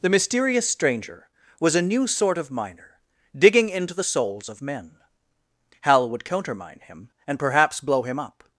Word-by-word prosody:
The 185 - +1
mysterious 240 +5 +2
stranger 120 - -2 0.3
was 165 0 +2
a 175 - +4
new 235 +9 0
sort 195 -5 +1
of 160 - -8
miner, 105 -9 -11 0.4
digging 220 - +7
into 180 -2 -5
the 195 +2 -4
souls 100 - -3
of 110 +3 -16
men; 140 - -10 0.9
Hal 130 -4 +4
would 120 - -8
countermine 180 - -7
him, 115 - -21 0.2
and 140 -1 -4
perhaps 150 +2 +2
blow 135 -2 0
him 125 +3 -7
up. 150 - -11
150 Hz, 170 wpm, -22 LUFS, 125-195 Hz, 0.9 s, digging